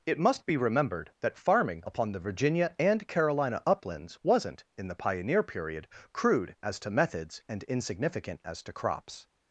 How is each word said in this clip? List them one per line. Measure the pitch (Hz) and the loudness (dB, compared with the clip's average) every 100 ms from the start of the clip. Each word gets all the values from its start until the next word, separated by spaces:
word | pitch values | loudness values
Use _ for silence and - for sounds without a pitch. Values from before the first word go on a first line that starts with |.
| - | -2
It | 143 | 2
must | 196 269 - | 2 2 0
be | 147 | 2
remembered | 120 120 139 87 80 _ | 2 2 0 -4 -8 _
that | - - | -4 0
farming | - 214 151 82 | 2 4 2 -4
upon | 92 - 110 | -6 -2 -2
the | 98 | 0
Virginia | 92 92 143 165 175 - | -4 2 2 4 0 2
and | 180 220 - | 2 2 0
Carolina | 175 156 143 135 110 - | 2 2 2 0 0 2
uplands | - - 80 85 - | 2 0 -8 -10 -4
wasn't, | 160 233 101 67 _ - | 2 2 2 -10 _ -10
in | 95 | -8
the | |
pioneer | 87 107 92 95 196 | -4 -2 -2 0 0
period, | - 95 80 78 - - - | 0 -6 -6 -8 -10 -20 -14
crude | - 233 151 87 - | 0 2 2 0 -6
as | 104 101 | -6 -6
to | - | -2
methods | 110 165 85 80 - - | 2 2 0 -8 -12 -8
and | 104 | -8
insignificant | - 127 - 95 127 107 - 87 | -4 -4 -4 -4 -4 -4 -8 -10
as | - 85 | -10 -10
to | - | -12
crops. | - 107 - - - - _ _ | -4 -2 -4 -8 -18 -20 _ _